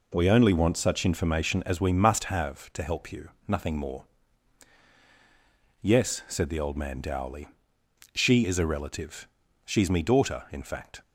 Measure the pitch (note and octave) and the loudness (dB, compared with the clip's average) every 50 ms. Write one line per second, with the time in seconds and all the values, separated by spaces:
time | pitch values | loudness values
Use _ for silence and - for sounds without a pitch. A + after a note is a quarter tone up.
0 | _ _ - F2 F2 F#2 G#2+ B2 B2 G#2 F#2 D#2+ E2 E2 E2+ - - F#2 E2+ - | _ _ 0 2 4 6 6 8 8 6 6 4 4 2 2 2 0 0 0 2
1 | - F#2 E2 - F2 E2 D#2+ D#2+ D#2+ - - F#2+ - - F#2 - F#2+ F#2 F2+ F#2 | 0 0 0 2 0 0 0 0 -2 -2 -2 -4 -2 -2 -2 0 0 0 2 4
2 | G2+ A2 G2+ - - - G2 F2+ D#2 C#2 C#2 - - - _ - E2+ - E2+ D#2 | 4 4 2 2 -4 -4 -4 -4 -4 -4 -8 -12 -20 -14 _ -10 -6 -6 -6 -6
3 | - - - - - - _ _ _ - G#2 G2 - - D#2+ D2 C#2+ C#2 C2 C2+ | -6 -14 -16 -14 -16 -18 _ _ _ -6 -6 -4 -2 -4 -4 -4 -6 -6 -8 -12
4 | - _ _ _ _ _ _ _ _ _ _ _ - _ _ _ _ _ _ _ | -14 _ _ _ _ _ _ _ _ _ _ _ -20 _ _ _ _ _ _ _
5 | _ _ _ _ _ _ _ _ _ _ _ _ _ _ _ _ - F#2+ A2 B2+ | _ _ _ _ _ _ _ _ _ _ _ _ _ _ _ _ 2 4 4 4
6 | G#2+ - - - - - - - E2+ D2 E2 D#2 D2 D2 C#2+ D2+ D2 C#2 C2+ C2 | 4 0 -6 -10 -10 -10 -4 -4 -4 -2 -2 -4 -4 -4 -4 -6 -6 -6 -8 -8
7 | - D#2+ C#2 C2 C2 B1+ C#2 D2 D2 - - _ _ _ _ _ _ _ _ _ | -8 -6 -6 -6 -8 -8 -10 -14 -16 -18 -20 _ _ _ _ _ _ _ _ _
8 | - _ _ - - - B2+ A#2+ A#2 F2+ F#2 F2+ E2+ D#2+ D#2 C#2+ C#2+ D2 - - | -20 _ _ -2 2 4 4 4 4 2 0 0 0 0 0 -4 -6 -8 -10 -10
9 | D#2+ D2 - - - _ _ _ _ _ _ _ _ - - A#2 G2 F2 F#2 F2 | -12 -12 -14 -18 -20 _ _ _ _ _ _ _ _ -2 2 2 2 4 2 0
10 | D#2+ A2 B2 C#3 B2+ - - A#1+ - - - C#2 C#2 - - B1+ - _ - - | 2 4 2 2 2 0 -4 -10 -10 -12 -12 -12 -10 -10 -10 -10 -10 _ -20 -20
11 | _ _ | _ _